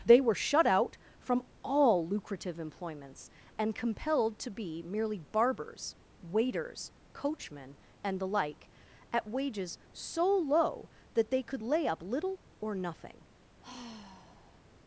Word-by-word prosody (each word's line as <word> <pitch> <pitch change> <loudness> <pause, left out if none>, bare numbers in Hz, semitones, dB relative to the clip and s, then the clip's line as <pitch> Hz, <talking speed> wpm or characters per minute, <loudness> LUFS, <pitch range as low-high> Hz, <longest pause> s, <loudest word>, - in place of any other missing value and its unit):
They 240 +2 +12
were 230 -5 +4
shut 310 - +5
out - - +4 0.2
from 250 0 +1 0.2
all 255 - +5
lucrative 190 -3 -4
employments 155 -3 -10 0.3
and 220 0 0
compelled 225 -1 0
to 250 - -5
be 170 -6 -7
merely 210 +3 -2
barbers, 220 - -1 0.2
waiters, 215 +8 -1 0.2
coachmen, 145 - -6 0.3
and 195 -2 -1
the 190 - -2
like, 190 -7 -1 0.4
at 235 -2 0
wages 220 -8 -3
so 345 +2 0
low 330 -5 +3 0.2
that 225 -1 +3
they 260 0 +2
could 255 -1 -6
lay 295 +8 +2
up 160 0 -1
little 310 - -3 0.2
or 215 -1 -4
nothing. 175 -3 -8
215 Hz, 125 wpm, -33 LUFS, 180-260 Hz, 0.4 s, They